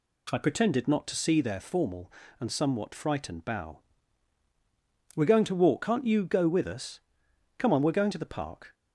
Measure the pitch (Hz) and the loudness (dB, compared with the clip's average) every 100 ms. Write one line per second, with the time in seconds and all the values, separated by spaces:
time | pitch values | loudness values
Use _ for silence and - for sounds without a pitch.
0 | _ _ - 123 160 - 226 170 - 147 | _ _ -6 -2 -2 2 2 2 2 0
1 | - - - 160 117 95 - 180 135 90 | -2 -4 0 0 0 -6 -4 -2 -2 -6
2 | 87 - - _ 113 - 143 120 - - | -14 -20 -20 _ -6 -2 0 0 -6 -6
3 | 156 143 - 85 117 107 80 71 _ _ | -4 -4 -4 -10 -6 -6 -8 -14 _ _
4 | _ _ _ _ _ _ _ _ _ _ | _ _ _ _ _ _ _ _ _ _
5 | _ - 151 220 208 185 180 117 - 240 | _ 0 4 4 4 4 4 4 -2 -2
6 | 233 214 185 196 170 180 104 113 - - | 2 0 2 2 2 2 -2 -6 -12 -16
7 | _ _ _ _ _ - 247 143 151 180 | _ _ _ _ _ -2 2 4 4 2
8 | 208 190 156 - 78 - - _ _ | 0 -2 -8 -8 -8 -10 -20 _ _